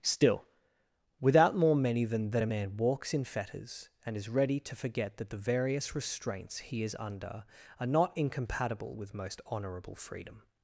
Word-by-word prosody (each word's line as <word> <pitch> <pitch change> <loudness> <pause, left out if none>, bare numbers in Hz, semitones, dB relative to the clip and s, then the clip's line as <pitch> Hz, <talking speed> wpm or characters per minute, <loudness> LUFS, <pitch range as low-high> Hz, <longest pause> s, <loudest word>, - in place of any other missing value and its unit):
Still, - - +5 0.7
without 160 +6 +8
more 160 -4 +6
many 120 -4 +3
than 110 -2 -1
that 115 +1 +2
a 110 - +2
man 105 -2 -3
walks 125 +7 +1
in 150 -3 +1
fetters, - - -8 0.2
and 115 -2 -5
is 105 +2 -7
ready 135 +3 +2
to 140 - -10
forget 115 -5 -4
that 115 - -8
the 110 - -8
various 125 +8 0
restraints 145 -5 -4
he 115 -2 -5
is 110 -1 -4
under 105 0 -9 0.3
are 125 - -3
not 165 +7 +4
incompatible 125 - -3
with 100 -2 -10
most 95 -2 -8
honourable 95 -5 -7
freedom. - - -12
115 Hz, 170 wpm, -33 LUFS, 105-135 Hz, 0.7 s, without